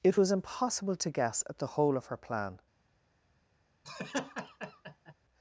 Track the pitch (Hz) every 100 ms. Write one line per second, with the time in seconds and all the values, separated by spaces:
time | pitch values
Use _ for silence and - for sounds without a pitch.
0 | 185 196 185 196 - - 247 - 196 180
1 | 165 143 117 - - - 135 - 147 131
2 | - 120 - 113 98 95 _ _ _ _
3 | _ _ _ _ _ _ _ _ - -
4 | 254 277 269 254 - - 214 - 156 -
5 | - - _ _